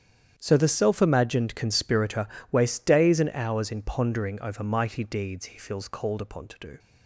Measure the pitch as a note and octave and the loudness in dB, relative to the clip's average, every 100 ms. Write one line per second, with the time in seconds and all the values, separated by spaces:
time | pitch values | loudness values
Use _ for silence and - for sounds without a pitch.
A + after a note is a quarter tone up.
0 | _ _ _ _ - D3 D#3 - G#3 G3 | _ _ _ _ 2 4 4 4 2 4
1 | F3 C3 A#2 B2+ A#2 - A2+ - - A2+ | 4 4 2 0 -2 -4 -2 -2 0 0
2 | G#2+ A2+ G2+ - - B2 A#2+ - - D3+ | 0 -4 -6 -10 -2 2 2 0 4 6
3 | E3+ D#3+ D3+ - A2+ A2 G#2+ A2 - - | 6 4 0 -2 -4 -2 -4 -6 -6 -2
4 | A#2+ A#2 G2+ G#2 G#2+ G2+ G#2 A2 A2+ - | 0 0 -4 -6 -8 -6 -2 -2 -2 -4
5 | A2 G#2+ G2 F#2 - - - G2+ - - | -6 -4 -6 -8 -14 -18 -10 -10 -8 -6
6 | G#2+ G#2 G2+ - G2+ - E2 C#2+ _ _ | -4 -4 -8 -12 -16 -16 -18 -18 _ _